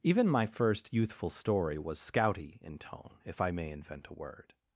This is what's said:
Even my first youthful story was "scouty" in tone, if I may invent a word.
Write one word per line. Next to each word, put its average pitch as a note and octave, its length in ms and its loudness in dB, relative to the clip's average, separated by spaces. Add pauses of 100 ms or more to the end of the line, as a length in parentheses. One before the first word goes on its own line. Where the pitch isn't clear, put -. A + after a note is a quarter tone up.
Even G#3 240 6
my B2 200 4
first A2 440 0
youthful A2 380 0
story E2+ 480 0
was D#2 220 -4
"scouty" G2+ 640 0
in D#2+ 160 -10
tone, - 440 -16
if - 160 -10
I F#2 120 2
may E2+ 180 -4
invent D2 380 -12
a - 80 -14
word. - 400 -14 (200)